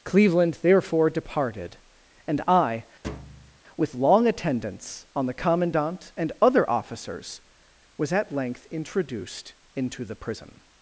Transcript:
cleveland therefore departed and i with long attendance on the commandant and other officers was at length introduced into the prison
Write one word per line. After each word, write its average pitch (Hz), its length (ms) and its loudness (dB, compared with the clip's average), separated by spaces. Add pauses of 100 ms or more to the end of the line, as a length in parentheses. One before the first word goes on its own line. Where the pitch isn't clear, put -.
cleveland 175 580 4
therefore 165 480 4
departed 123 680 -4 (480)
and 147 220 -2
i 135 380 2 (920)
with 156 160 -2
long 170 340 4
attendance 117 800 -4 (100)
on 135 100 -2
the 127 80 -4
commandant 170 840 -2
and 160 160 -4 (100)
other 247 280 4
officers - 720 -6 (560)
was 147 160 -4
at 202 220 -2
length 127 360 -4
introduced 143 840 -8 (220)
into 127 280 -6
the 104 120 -10
prison - 440 -12 (220)